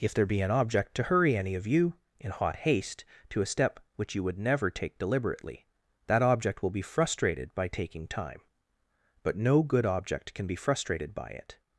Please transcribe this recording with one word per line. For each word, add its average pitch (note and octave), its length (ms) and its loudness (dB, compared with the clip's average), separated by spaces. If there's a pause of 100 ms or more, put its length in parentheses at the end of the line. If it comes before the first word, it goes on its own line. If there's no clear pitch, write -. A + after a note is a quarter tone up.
If - 140 -2
there G#2+ 100 6
be G2 160 0
an F#2+ 80 2
object A2+ 460 2
to - 80 0
hurry F3 340 4
any F#2+ 160 -2
of F#2 140 -4
you, E3+ 260 4 (260)
in F2+ 120 -8
hot E2 260 0
haste, - 480 0 (220)
to G#2 140 -2
a F#2+ 40 2
step - 340 -2 (160)
which - 180 -6
you G2 100 -2
would F#2 140 -2
never A2+ 320 0
take - 280 -8
deliberately, G2+ 680 -4 (400)
that A2+ 160 4
object A#2 400 2
will F#2+ 80 0
be G2 120 -2
frustrated G2 720 -2
by F#2 140 -2
taking E2 400 -6
time; D#2+ 320 -8 (800)
but - 140 -2
no B2+ 260 4
good C3 220 2
object F#2 480 -2
can G2+ 140 -6
be F2+ 100 -2
frustrated E2 580 -4
by - 180 -10
it. - 260 -16 (200)